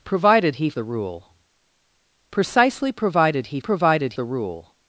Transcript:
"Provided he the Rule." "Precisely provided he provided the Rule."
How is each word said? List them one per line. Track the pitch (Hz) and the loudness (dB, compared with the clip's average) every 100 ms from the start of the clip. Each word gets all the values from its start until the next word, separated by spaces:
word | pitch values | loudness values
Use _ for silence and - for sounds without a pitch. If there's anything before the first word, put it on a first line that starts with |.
"Provided | - 190 202 226 170 | -4 2 4 4 2
he | 127 156 | -2 -4
the | 127 | -4
Rule." | 110 117 95 85 _ _ _ _ _ _ _ _ _ _ _ | -6 -6 -6 -8 _ _ _ _ _ _ _ _ _ _ _
"Precisely | - 190 254 254 - 269 | -4 0 4 2 2 -6
provided | - 208 170 160 143 123 | -2 0 2 2 0 -4
he | 139 | -8
provided | - 190 165 156 135 | -4 0 2 2 -2
the | - | -4
Rule." | 120 127 101 85 82 _ | -6 -4 -6 -8 -14 _